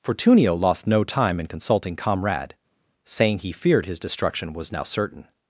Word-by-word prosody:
Fortunio 235 - +5
lost 90 +1 0
no 110 -1 +3
time 110 -8 0
in 80 - -6
consulting 90 +3 -2
Comrade, 100 +2 -3 0.5
saying 105 -2 +2
he 95 0 -8
feared 155 - +1
his 90 -4 -6
destruction 80 - -3
was 80 0 -6
now - - -6
certain. - - -4
95 Hz, 165 wpm, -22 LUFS, 85-110 Hz, 0.5 s, Fortunio